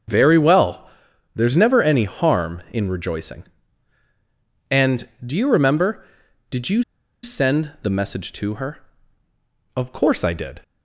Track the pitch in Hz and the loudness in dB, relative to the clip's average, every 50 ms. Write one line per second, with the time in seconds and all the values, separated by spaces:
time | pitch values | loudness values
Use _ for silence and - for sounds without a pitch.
0 | _ - 101 107 127 151 165 165 151 156 180 190 120 90 90 - - - - _ | _ -2 0 2 4 6 4 4 4 4 4 4 4 0 -2 -10 -20 -20 -20 _
1 | _ _ _ _ _ _ _ - 113 120 127 165 214 247 262 240 165 151 151 127 | _ _ _ _ _ _ _ -2 0 2 4 2 2 4 4 2 2 2 2 2
2 | 107 92 - - 170 160 127 92 82 82 85 87 - - - 117 104 95 92 90 | 0 -2 -4 -2 0 0 2 0 -2 -4 -8 -12 -14 -8 -6 -4 -4 -2 -4 -4
3 | 87 90 82 82 - - - 80 82 _ _ _ _ _ _ _ _ _ _ _ | -4 -6 -6 -6 -8 -10 -14 -16 -18 _ _ _ _ _ _ _ _ _ _ _
4 | _ _ _ _ _ _ _ _ _ _ _ _ _ _ 135 135 135 131 131 120 | _ _ _ _ _ _ _ _ _ _ _ _ _ _ 2 2 2 2 0 -2
5 | - - _ _ 123 120 135 185 247 294 254 165 143 135 143 156 180 202 214 - | -4 -12 _ _ -10 -6 -4 -2 2 2 2 4 4 2 2 2 0 -2 -4 -8
6 | - _ _ _ _ _ _ _ _ _ - 123 123 - 196 233 240 _ _ _ | -18 _ _ _ _ _ _ _ _ _ -6 -6 -2 -2 -2 -2 -2 _ _ _
7 | _ _ _ _ - - - - 139 131 139 151 156 147 - - - 104 98 95 | _ _ _ _ -10 -8 -2 0 0 2 2 0 -2 -4 -12 -6 -4 -2 0 0
8 | 98 - - 98 92 - - - 104 104 107 104 135 139 156 - _ _ _ _ | -2 -2 -4 -8 -8 -10 -10 -6 -6 -6 -6 -6 -8 -10 -10 -14 _ _ _ _
9 | _ _ _ _ _ _ _ _ _ _ _ _ _ _ _ 131 131 - - - | _ _ _ _ _ _ _ _ _ _ _ _ _ _ _ -6 -6 -6 -2 0
10 | - 311 254 - - 87 85 80 80 67 65 - - _ _ _ | 0 0 2 0 -2 -4 -4 -4 -8 -10 -12 -16 -20 _ _ _